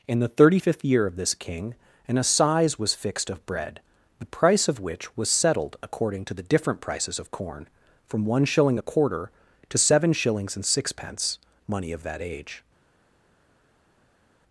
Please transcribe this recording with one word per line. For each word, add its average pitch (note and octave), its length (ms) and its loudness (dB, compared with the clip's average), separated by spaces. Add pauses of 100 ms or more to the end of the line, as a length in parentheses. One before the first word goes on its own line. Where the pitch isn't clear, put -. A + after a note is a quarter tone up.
In A#2+ 120 0
the A#2+ 80 2
thirty D#3 300 8
fifth F3 300 0
year B2 220 4
of F2+ 100 -6
this F2+ 180 -4
king, F#2+ 400 -10 (320)
an B2 100 0
assize D#3 640 2
was G#2+ 160 -2
fixed - 340 -6
of F#2+ 160 -10
bread, D#2+ 360 -6 (380)
the - 60 -12
price - 440 2
of C3+ 100 -4
which F2+ 380 -8
was A2 120 -2
settled - 540 0
according G2 420 -4
to - 80 -8
the F2+ 100 -10
different C#3+ 360 0
prices - 400 -6
of - 140 -12
corn, D#2 340 -10 (400)
from G#2+ 180 -2
one B2 200 4
shilling C#3 340 4
a A2+ 60 -2
quarter G2 500 -2 (380)
to - 80 -4
seven D3+ 340 4
shillings G#2+ 460 0
and F#2+ 80 -8
sixpence, - 760 -4 (300)
money F#2 240 -4
of E2 100 -10
that D#2+ 180 -8
age. D#2 440 -10 (1900)